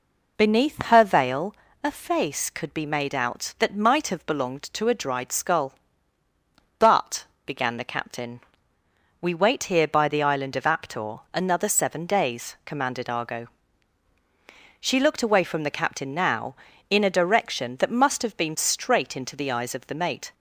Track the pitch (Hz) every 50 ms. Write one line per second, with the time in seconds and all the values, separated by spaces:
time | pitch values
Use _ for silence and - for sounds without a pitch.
0 | _ _ _ _ _ _ _ - 214 214 214 226 269 302 - - - - 233 226
1 | 220 190 185 156 131 127 131 139 170 208 - _ _ _ _ _ - 294 - -
2 | - - 349 330 226 151 - - - - _ - - 143 _ 160 156 147 151 147
3 | 143 139 - 135 120 120 - - - - - _ 233 202 190 202 214 226 269 311
4 | 285 - 190 160 _ - 156 143 131 123 131 143 - - - - 214 233 240 -
5 | - 139 127 123 127 _ - - - - 180 160 139 131 _ _ _ _ _ _
6 | _ _ _ _ _ _ _ _ _ _ _ _ _ _ _ _ 220 226 190 -
7 | - _ - - - _ _ _ _ - 139 - 127 117 120 117 123 - - 139
8 | - - - - 123 120 120 120 - _ _ _ _ _ _ _ _ _ _ _
9 | _ _ _ _ - 180 175 160 190 220 269 - - - 190 165 156 151 - 151
10 | 151 147 147 147 147 143 143 139 139 135 131 131 - 151 160 - - - - 120
11 | 107 107 110 - - _ - 170 185 185 175 170 - 208 - - 160 127 - 147
12 | 170 175 202 202 165 127 117 120 - - - _ _ - 156 147 131 127 123 127
13 | 123 - 120 120 117 - 123 117 117 - _ _ _ _ _ _ _ _ _ _
14 | _ _ _ _ _ _ _ _ _ - - - - - _ _ - - 254 262
15 | 269 311 - - - 214 208 190 175 - - 160 151 147 - - 165 - - -
16 | 143 135 139 165 185 156 117 110 113 123 - - - - _ _ _ _ 202 208
17 | 208 196 - 185 175 175 214 226 - - - - 131 120 123 131 196 - 233 240
18 | 269 277 - - - 220 - - 170 156 156 - - - - - - - 247 196
19 | 135 - - 139 131 - - 139 143 135 123 120 123 123 - 127 - - 139 151
20 | 175 170 123 - - - _ _